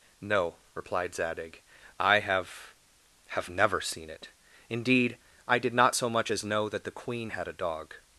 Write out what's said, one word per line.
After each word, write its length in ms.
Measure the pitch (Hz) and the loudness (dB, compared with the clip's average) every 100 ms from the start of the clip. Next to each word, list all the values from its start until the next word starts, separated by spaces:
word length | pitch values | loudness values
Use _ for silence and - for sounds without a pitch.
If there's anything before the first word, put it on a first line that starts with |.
| _ _ | _ _
'No,' 380 | 101 104 85 - _ | 0 2 2 -4 _
replied 400 | - - 92 90 | -14 -4 -4 -2
Zadig, 480 | 87 82 82 82 - _ - - - | -2 -4 -4 -10 -16 _ -20 -20 0
'I 220 | 95 104 | 4 6
have 520 | 101 95 92 - - _ _ _ _ _ _ | 4 0 -2 -14 -18 _ _ _ _ _ _
have 220 | - 90 | -8 -6
never 300 | 90 104 87 | 2 4 4
seen 300 | - - 80 | -2 -8 -12
it. 220 | - - _ _ - _ | -16 -18 _ _ -20 _
Indeed, 520 | 117 117 127 123 120 _ _ - | -4 2 2 2 -4 _ _ 0
I 120 | 123 | 2
did 160 | 120 | 2
not 200 | 120 123 | 4 4
so 160 | - 123 | 4 0
much 220 | 113 110 | 0 0
as 160 | 101 | -2
know 240 | 104 107 107 | 0 -2 0
that 160 | 101 | -4
the 60 | - | -8
queen 400 | - - 120 113 | -10 -8 -6 -6
had 180 | 101 85 | -8 -8
a 60 | |
dog.' 420 | 78 90 80 78 - _ | -4 -6 -6 -12 -18 _